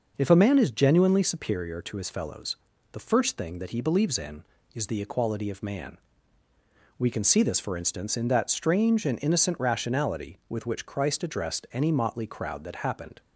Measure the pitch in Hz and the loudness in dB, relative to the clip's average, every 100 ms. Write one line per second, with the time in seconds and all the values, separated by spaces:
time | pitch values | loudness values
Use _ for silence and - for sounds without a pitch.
0 | _ - 135 175 214 277 175 110 135 165 | _ -4 6 8 8 6 4 4 6 6
1 | 190 190 190 - - 92 85 82 - 101 | 6 4 0 -4 -4 -4 -4 -8 -6 -8
2 | - 95 78 73 - - _ _ _ 110 | -6 -6 -6 -8 -10 -12 _ _ _ -16
3 | - 240 254 - 82 87 92 117 139 180 | 0 2 2 -4 -8 -6 -6 -2 2 2
4 | 214 120 73 76 - _ _ 120 104 107 | 2 -2 -6 -12 -16 _ _ -10 -4 -4
5 | 101 - 117 104 104 95 101 101 67 - | -2 -2 0 -2 -4 -6 -6 -6 -10 -16
6 | _ _ _ _ _ _ _ _ _ _ | _ _ _ _ _ _ _ _ _ _
7 | 123 113 98 110 120 92 - 87 87 95 | -2 0 2 4 4 0 -4 -4 -4 -6
8 | 101 120 117 123 - - 160 185 226 220 | -6 -2 2 0 0 -2 0 2 2 2
9 | 151 117 147 165 - 170 123 - 120 131 | 0 0 0 2 0 0 0 0 -2 -2
10 | 139 80 71 - _ 113 120 - - - | -2 -4 -8 -14 _ -6 -4 -6 -6 -2
11 | 143 - 165 - 85 - - 123 156 151 | -2 -2 -4 -4 -4 -6 -6 -2 0 2
12 | 113 - 110 - 80 73 85 - 135 - | 0 -4 -8 -6 -6 -6 -10 -6 -6 -6
13 | 80 - _ | -12 -16 _